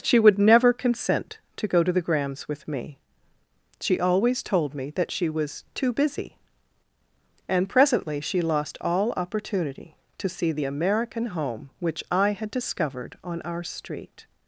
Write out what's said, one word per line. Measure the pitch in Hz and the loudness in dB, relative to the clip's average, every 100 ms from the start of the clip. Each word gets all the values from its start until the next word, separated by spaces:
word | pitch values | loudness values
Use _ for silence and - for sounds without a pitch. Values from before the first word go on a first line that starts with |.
She | - 233 | 4 8
would | 214 196 | 8 8
never | 208 233 247 | 6 8 6
consent | 240 247 233 - 139 - - _ - | 2 -2 -2 0 0 -2 -18 _ -8
to | 208 | 0
go | 175 | 2
to | 165 | 2
the | 175 | 0
Grahams | 170 156 139 139 - | 0 -2 -2 -6 -8
with | 147 - | -8 -4
me. | 139 143 139 _ _ _ _ _ _ _ _ | -6 -6 -14 _ _ _ _ _ _ _ _
She | - 185 | -2 0
always | 180 180 240 254 | 2 2 2 -2
told | - 185 147 | 0 0 0
me | 143 135 | -4 -6
that | 147 170 | -2 -4
she | - 165 | -2 -2
was" | 156 147 - _ | 0 -4 -6 _
too | - 254 | -2 -2
busy." | 233 285 - - _ _ _ _ _ _ _ _ _ _ _ - | 0 0 -2 -10 _ _ _ _ _ _ _ _ _ _ _ -2
And | 185 185 | 0 2
presently | 247 277 247 - 147 | 4 4 4 -2 -6
she | - 185 | -2 -2
lost | 165 151 143 - | 0 0 -2 -6
all | 170 180 214 | -2 0 0
opportunity | - 175 214 - 190 156 135 151 _ _ - | -2 -4 -6 -4 -2 -2 -6 -16 _ _ -6
to | 185 | -6
see | - 165 | -2 -2
the | 147 | 0
American | 139 143 175 214 233 233 233 | -4 -2 0 0 -2 -4 -4
home | 175 143 113 143 _ | -2 -4 -4 -10 _
which | 170 160 - | -4 -4 -2
I | 185 202 | 0 0
had | 208 214 | 0 -4
discovered | 262 - - 175 127 123 - | -6 -6 -4 -4 -4 -10 -12
on | 180 170 | -8 -8
our | - 170 | -6 -8
street. | 170 - - 160 - - - _ | -8 -12 -10 -10 -10 -20 -20 _